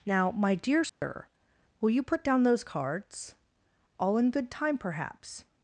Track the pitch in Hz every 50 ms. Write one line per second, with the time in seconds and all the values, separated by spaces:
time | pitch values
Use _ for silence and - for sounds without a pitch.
0 | _ 202 196 190 185 185 - 208 208 196 196 180 - 247 285 320 320 - _ _
1 | 147 143 - - - _ _ _ _ _ _ _ _ _ _ _ 214 220 226 262
2 | - - 339 320 - 277 262 262 247 247 240 233 - - - 156 135 131 151 190
3 | - _ - - - - - _ _ _ _ _ _ _ _ _ _ _ _ -
4 | 180 190 208 226 240 254 240 285 254 247 - - 302 302 294 247 - 185 156 156
5 | 151 - - _ - - - - - _ _ _